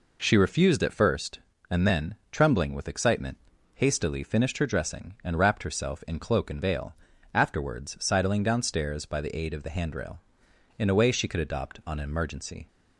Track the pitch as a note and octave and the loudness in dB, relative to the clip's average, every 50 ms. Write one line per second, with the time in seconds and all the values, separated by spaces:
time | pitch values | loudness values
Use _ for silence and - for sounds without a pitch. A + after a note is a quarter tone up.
0 | _ _ _ _ - - A#2+ G2+ F#2+ - - D3+ F3+ F#3+ D3 F2 E2+ - - - | _ _ _ _ 2 4 6 6 6 4 4 4 6 6 6 4 0 -2 2 4
1 | A2 F2+ C#2 C#2+ - - - - _ _ _ _ _ _ F#2 F2 F2+ G#2 F#2+ D2+ | 4 4 4 0 -6 -10 -12 -14 _ _ _ _ _ _ 0 2 4 4 2 2
2 | D2+ F2+ G#2+ _ _ _ - - D3+ D#3 C3 G2 D#2+ C#2 C#2 C#2 - - - - | -2 -4 -8 _ _ _ 0 2 4 4 4 2 2 0 -2 -6 -8 -8 -8 0
3 | - A#2+ A2 - C2+ C2+ - _ _ _ _ _ _ _ _ - B2 C#3 C3+ - | 0 0 2 2 -2 -8 -8 _ _ _ _ _ _ _ _ 0 0 0 2 0
4 | - D#2+ C#2 C#2 C#2+ _ - A2+ B2 C3 - - D3 B2 - F2+ - - - - | -2 -2 -2 -4 -4 _ 2 2 2 2 0 -2 -2 0 0 0 0 -2 -8 -10
5 | - E2+ F#2 _ - F2+ E2+ D#2+ F#2+ G#2 G#2+ - - - - - D2 C#2 D2 - | -14 -16 -18 _ -6 -4 2 4 4 4 4 2 -6 -8 -6 -6 -6 -6 -8 -8
6 | - - E2 D2+ - - A#2 G2+ - - D2+ D2 E2 F#2+ F2 C2 - - - - | -8 -8 -8 -8 -2 0 0 0 0 -2 -6 -2 -2 -2 -2 -2 -4 -10 -14 -18
7 | - _ - _ - - - A2 C#3 - - E2 C#2 C#2 A#1 A#1+ C#2 - - - | -20 _ -20 _ -20 -2 2 2 2 2 0 -6 -4 -4 -8 -8 -10 -12 -12 -8
8 | - - G#2 F#2+ F#2 F#2+ G#2 G#2 G2+ A2 A#2 A#2+ A#2+ - - E2 D2+ C#2+ D2 D2+ | -2 0 2 2 2 2 0 0 0 0 0 0 -2 -2 -2 -2 -2 -2 -4 -6
9 | - - D#2 D2+ D2 - - D2 D#2+ D#2+ D#2 D2+ C#2+ D2+ D2+ F2+ E2+ D#2+ C#2+ C#2+ | -6 -6 -6 -4 -4 -4 -4 -4 -4 -4 -6 -6 -8 -6 -4 -4 -4 -4 -4 -6
10 | - - - - _ _ _ _ _ _ _ _ _ _ _ - A2+ G2 F#2+ G2+ | -8 -10 -12 -16 _ _ _ _ _ _ _ _ _ _ _ -2 2 4 4 6
11 | A2+ B2+ A#2+ - - - - F2 D#2 - C#2+ C#2 C2+ - - - _ - D2+ D2 | 4 4 2 0 -4 -2 -2 -2 -2 -2 -4 -6 -6 -8 -12 -14 _ -6 -6 -4
12 | D2 C#2+ D2 E2 E2 C#2+ D2 C2+ - - - F2 D#2+ _ _ _ _ _ _ | -4 -4 -2 -2 -2 -2 -4 -10 -12 -12 -12 -14 -14 _ _ _ _ _ _